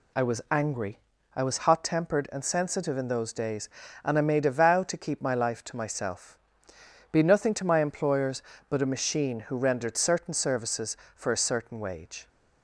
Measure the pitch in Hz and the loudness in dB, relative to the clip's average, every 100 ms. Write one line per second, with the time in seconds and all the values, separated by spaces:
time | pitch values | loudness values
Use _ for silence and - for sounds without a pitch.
0 | _ - 123 113 - 151 151 123 101 - | _ -2 0 -2 0 0 0 -2 -6 -8
1 | _ _ _ - 131 - - 165 - 165 | _ _ _ -4 -2 0 4 4 2 -4
2 | 175 151 135 135 - 175 180 196 170 135 | 0 -2 -2 -8 -2 -2 -2 -4 -2 -4
3 | 127 120 113 - 110 107 - - - - | -2 -2 -2 -4 -4 -6 -10 -16 -20 -8
4 | 147 151 151 151 143 131 165 180 185 175 | 0 2 4 4 2 6 6 6 0 -8
5 | - 143 135 123 120 117 - 123 110 - | -6 -4 -2 0 0 -2 -10 -8 -6 -4
6 | 101 90 - - _ _ - - - - | -6 -6 -14 -20 _ _ -20 -20 -20 -20
7 | _ 156 160 202 226 214 185 165 147 - | _ 2 6 6 4 0 2 2 2 0
8 | 147 139 135 131 - - _ 143 135 135 | 0 2 0 -4 -12 -20 _ -2 0 0
9 | - 156 139 113 107 127 131 123 117 - | -2 0 -2 -4 -6 0 0 0 -2 -2
10 | - 170 - 156 147 127 113 - 110 - | 0 0 0 -4 0 0 -2 -6 -6 -8
11 | - _ 131 113 - 120 - 117 104 85 | -14 _ -2 0 0 -2 -4 -8 -8 -8
12 | 87 - - _ _ _ | -12 -18 -18 _ _ _